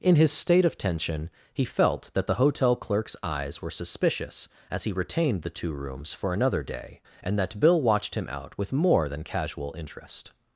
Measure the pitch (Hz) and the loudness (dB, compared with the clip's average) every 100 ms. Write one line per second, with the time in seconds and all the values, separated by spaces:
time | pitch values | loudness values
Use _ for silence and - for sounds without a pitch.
0 | 185 156 156 - - 175 175 - 95 85 | 6 6 6 2 4 4 4 0 -2 -2
1 | - 78 80 _ _ - 127 - 135 76 | -2 -4 -6 _ _ -4 -2 2 2 2
2 | - 98 92 85 139 - 127 123 - 104 | -2 -2 0 2 2 4 2 2 0 -2
3 | 110 - 85 73 69 - 82 - 87 - | -2 -6 -4 -4 -4 -6 -8 -6 -6 0
4 | 175 - 82 - - _ _ 92 110 92 | 0 0 -6 -6 -8 _ _ -4 -2 -2
5 | 90 - 160 98 80 - 87 73 69 67 | -2 0 0 0 -4 -4 -4 -4 -6 -6
6 | 73 - 98 90 127 92 69 64 - - | -8 -4 -2 2 2 0 -4 -8 -10 -18
7 | _ - - 104 92 104 147 175 123 104 | _ -10 -4 -2 -2 4 4 6 4 2
8 | - 110 92 69 69 - 101 135 180 113 | 0 -4 -4 -8 -8 -6 -2 0 4 4
9 | 73 71 80 92 80 - 71 85 76 - | 2 -4 -4 -2 -2 -4 -6 -6 -10 -10
10 | - - - _ _ | -12 -12 -12 _ _